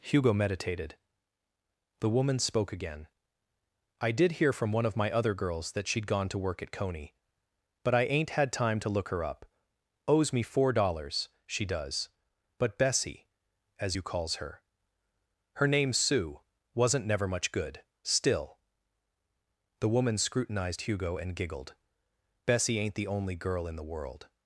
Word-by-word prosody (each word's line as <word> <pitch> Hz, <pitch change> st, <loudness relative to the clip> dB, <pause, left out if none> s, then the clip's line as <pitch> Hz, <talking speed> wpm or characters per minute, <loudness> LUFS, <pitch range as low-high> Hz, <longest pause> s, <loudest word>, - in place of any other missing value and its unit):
Hugo 135 Hz, -5 st, +5 dB
meditated. 95 Hz, -3 st, -2 dB, 1.0 s
The 110 Hz, -, +1 dB
woman 130 Hz, +3 st, +3 dB
spoke 110 Hz, -4 st, +1 dB
again. 80 Hz, -6 st, -9 dB, 0.9 s
"I 115 Hz, -, +2 dB
did 165 Hz, +5 st, +3 dB
hear 145 Hz, -, +7 dB
from 115 Hz, -4 st, -2 dB
one 115 Hz, +1 st, +2 dB
of 115 Hz, -1 st, -1 dB
my 105 Hz, -1 st, +1 dB
other 115 Hz, -2 st, +2 dB
girls 85 Hz, -4 st, -4 dB
that 100 Hz, -2 st, -4 dB
she'd 110 Hz, 0 st, 0 dB
gone 100 Hz, -2 st, +1 dB
to 100 Hz, -, -3 dB
work 95 Hz, -2 st, -4 dB
at -, -, -11 dB
Coney, 90 Hz, -7 st, -6 dB, 0.7 s
but 125 Hz, -, +2 dB
I 120 Hz, 0 st, +6 dB
ain't 150 Hz, +3 st, +1 dB
had 145 Hz, -4 st, +2 dB
time 115 Hz, -3 st, +1 dB
to 110 Hz, -, -3 dB
look 100 Hz, -2 st, -1 dB
her -, -, -2 dB
up. -, -, -7 dB, 0.6 s
Owes 150 Hz, -1 st, +5 dB
me 125 Hz, -, +2 dB
four 130 Hz, +3 st, +2 dB
dollars, 85 Hz, -, 0 dB, 0.2 s
she -, -, -2 dB
does. -, -, -3 dB, 0.5 s
But 120 Hz, -4 st, -1 dB
Bessie, 130 Hz, -2 st, +2 dB, 0.5 s
as 95 Hz, -2 st, -2 dB
you 95 Hz, -1 st, -1 dB
calls 85 Hz, -2 st, -2 dB
her -, -, -11 dB, 0.9 s
her 145 Hz, -, +4 dB
name's 140 Hz, -4 st, +4 dB
Sue 75 Hz, -4 st, +3 dB, 0.3 s
wasn't 125 Hz, +1 st, +3 dB
never 105 Hz, -2 st, +1 dB
much 90 Hz, -1 st, -1 dB
good. -, -, -5 dB, 0.2 s
Still" -, -, +2 dB, 1.2 s
the 110 Hz, -, +2 dB
woman 120 Hz, -2 st, +2 dB
scrutinized 95 Hz, -7 st, -1 dB
Hugo 95 Hz, -4 st, -2 dB
and 90 Hz, 0 st, -6 dB
giggled 85 Hz, -7 st, -7 dB, 0.7 s
"Bessie 120 Hz, -2 st, +4 dB
ain't 105 Hz, 0 st, -2 dB
the 105 Hz, -1 st, -2 dB
only 100 Hz, -2 st, -3 dB
girl 90 Hz, 0 st, -3 dB
in 80 Hz, -1 st, -8 dB
the 80 Hz, 0 st, -10 dB
world. 80 Hz, -, -9 dB
105 Hz, 160 wpm, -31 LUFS, 90-120 Hz, 1.2 s, hear